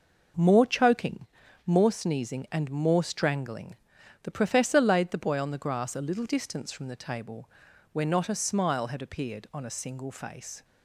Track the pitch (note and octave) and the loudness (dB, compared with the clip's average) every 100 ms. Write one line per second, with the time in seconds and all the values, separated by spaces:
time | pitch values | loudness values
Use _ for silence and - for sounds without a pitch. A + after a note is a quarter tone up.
0 | _ _ _ E3+ F3 G3+ B3 - B3 A#3+ | _ _ _ 4 8 8 6 4 4 4
1 | - - - _ _ _ - F3 A3 - | 0 -8 -18 _ _ _ 2 4 4 2
2 | F3+ C#3+ A#2 C3 C3+ D#3+ C#3+ C#3+ D#3+ E3+ | -2 -2 -2 -8 -6 -4 -4 0 2 2
3 | E3+ - D#3 C#3 B2 A2 - - _ _ | 0 -2 0 0 -6 -10 -14 -18 _ _
4 | - _ - - G#3+ B3+ A#3+ D4+ A#3 F3+ | -20 _ -14 -2 2 2 4 4 6 4
5 | F3 F3 - C#3+ C#3+ C#3+ D3 B2+ B2 C#3+ | 2 -2 -2 -2 -2 -4 -4 -4 -4 -6
6 | C#3+ F#3+ A#3 C#4 - D#3 - - C3 B2 | -6 -6 -2 -4 -4 -10 -10 -12 -12 -10
7 | - A#2+ A2 A2+ A#2+ _ - _ _ D#3 | -8 -8 -8 -14 -16 _ -20 _ _ -4
8 | D3+ F3+ F3 G#3 - G3+ F3+ C3+ A#2 C#3 | 0 0 0 -4 -2 0 0 0 -4 -8
9 | C3 - C3 G#2+ - D3+ A#2+ - C3 C3 | -10 -8 -8 -8 -10 -10 -10 -10 -10 -10
10 | C3 - A2+ - - - _ _ | -12 -12 -14 -14 -16 -18 _ _